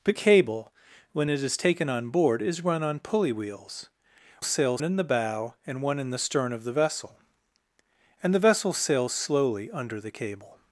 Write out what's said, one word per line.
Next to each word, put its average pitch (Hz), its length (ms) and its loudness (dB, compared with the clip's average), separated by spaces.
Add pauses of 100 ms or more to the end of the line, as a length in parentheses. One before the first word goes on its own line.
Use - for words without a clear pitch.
The 202 100 2
cable, 120 600 4 (400)
when 151 160 0
it 139 160 0
is 131 140 -2
taken 170 320 2
on 120 180 -4
board, 131 320 2
is 165 240 -4
run 165 180 0
on 151 180 -4
pulley 190 340 0
wheels, 104 560 -10 (520)
sails 131 400 0
in 175 140 -2
the 190 80 0
bow 113 500 -2 (100)
and 131 160 -8
one 143 200 -2
in 131 100 -6
the 123 80 -6
stern 127 340 -2
of 113 120 -8
the 120 80 -6
vessel, - 460 -2 (1040)
and 185 100 4
the 196 60 4
vessel 208 340 4
sails 127 400 0
slowly 131 560 0
under 120 300 -8
the 107 120 -10
cable. 101 460 -10 (140)